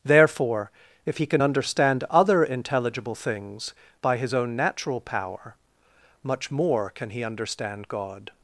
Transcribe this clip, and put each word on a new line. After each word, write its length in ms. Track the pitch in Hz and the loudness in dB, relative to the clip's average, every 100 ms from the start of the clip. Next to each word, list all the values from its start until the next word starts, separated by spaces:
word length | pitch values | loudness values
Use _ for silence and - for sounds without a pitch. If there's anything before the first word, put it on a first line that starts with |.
Therefore, 680 | 135 151 156 - 127 107 104 _ _ _ | 6 8 8 4 -2 -2 -6 _ _ _
if 120 | - 151 | -8 -4
he 80 | |
can 180 | 147 143 | 0 2
understand 600 | 139 139 - - 139 131 - | 2 2 -2 2 4 2 4
other 340 | 165 190 185 | 4 6 4
intelligible 720 | 147 127 120 135 120 123 117 110 | 2 0 -2 0 0 -4 -8 -6
things 580 | 127 107 101 104 - - _ _ | -4 -4 -8 -12 -12 -14 _ _
by 160 | 135 123 | -2 0
his 160 | 127 | 0
own 220 | 127 120 117 | -2 -2 -2
natural 440 | 165 - - 123 | -2 -2 -6 -6
power, 560 | - 110 95 92 - - _ _ _ _ _ _ | -4 -6 -6 -12 -16 -20 _ _ _ _ _ _
much 260 | 135 131 - | -6 -4 -4
more 400 | 143 175 120 98 | -2 0 0 -2
can 200 | - 120 | -8 -10
he 120 | 110 | -6
understand 680 | 113 110 110 - 107 104 101 | -6 -6 -8 -6 -8 -8 -8
God. 440 | 107 98 98 101 _ | -8 -8 -12 -18 _